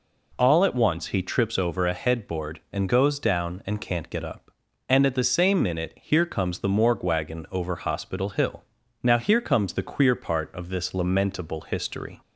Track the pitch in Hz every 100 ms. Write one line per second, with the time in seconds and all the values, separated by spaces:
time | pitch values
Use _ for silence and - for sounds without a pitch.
0 | _ _ _ - 123 160 185 123 107 82
1 | - 98 90 - 113 - 90 85 90 90
2 | - 123 - 80 76 80 _ 101 98 120
3 | 143 139 110 90 85 90 - 104 - 87
4 | 80 85 80 - _ _ _ _ - 135
5 | 139 127 123 - 185 196 101 82 80 -
6 | - 156 170 - 90 87 101 101 113 104
7 | 92 80 80 82 80 95 87 87 82 78
8 | - 90 98 - 135 - _ _ _ _
9 | 123 120 - 226 233 120 101 - 90 -
10 | 131 123 - 80 80 - 87 92 - 92
11 | 90 95 101 - 85 80 - 92 - 98
12 | 85 - _